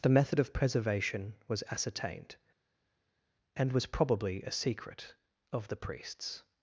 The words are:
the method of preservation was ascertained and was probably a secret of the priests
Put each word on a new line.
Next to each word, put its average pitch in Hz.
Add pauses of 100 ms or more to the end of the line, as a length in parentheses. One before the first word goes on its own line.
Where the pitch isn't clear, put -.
the 139
method 139
of 135
preservation 107 (120)
was 107
ascertained - (1200)
and 131
was 127
probably 104
a -
secret - (380)
of 110
the 104
priests - (180)